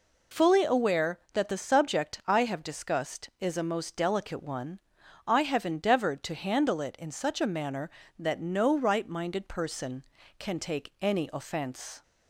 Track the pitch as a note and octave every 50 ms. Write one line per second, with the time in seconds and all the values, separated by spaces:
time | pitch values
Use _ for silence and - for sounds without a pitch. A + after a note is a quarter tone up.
0 | _ _ _ _ _ _ - - D#4+ F4 F#4 G4 F4+ - B3+ B3+ A#3 G#3+ F3+ E3
1 | D#3 E3 F3 - _ _ _ G#3+ G3 - G3 F#3 - - C4 C#4 D4 - - D#3
2 | D3+ - - - _ - G3 A3 B3 A3+ G3+ D#3 D#3 - D3+ - - - E3 C3+
3 | B2+ - - - - - _ _ F#3+ F3+ D#3 E3+ E3 E3 E3 E3 D#3+ - _ -
4 | E3 F3+ G#3+ G3+ - - D#3+ - - D3 C3+ B2+ B2 D3+ F3+ F#3+ _ _ _ _
5 | - - - - _ - A3 C4+ D4+ C#4 C#4 A#3 - F3+ D#3+ D#3 - G#3 A#3+ C4
6 | A3 E3+ C#3 C#3 - - E3 - - F#3+ G#3+ C4+ D4+ C4 F#3 D3+ D3 B2+ - -
7 | E3 D#3 - - - C#4+ D4+ - E4 A3 E3+ D#3 D3 C#3+ C3+ C3+ D3 - - -
8 | - - _ - E3 D#3+ D3+ - D#3+ E3+ F#3 G3 A3 C#4 D#4 D4 C4 G#3+ G3 A3
9 | - - E3+ E3+ E3+ F3 F3 F#3+ F#3+ - - F3+ E3 D#3 - - D#3 C3 B2+ C3
10 | - _ _ _ - - _ _ - G#3 F3+ D3+ - - D#3+ C#3+ - - _ _
11 | F#3+ G3+ G#3 F3+ D3+ - - C#3+ - - - D#3+ C#3 B2+ B2+ - - - - -
12 | _ _ _ _ _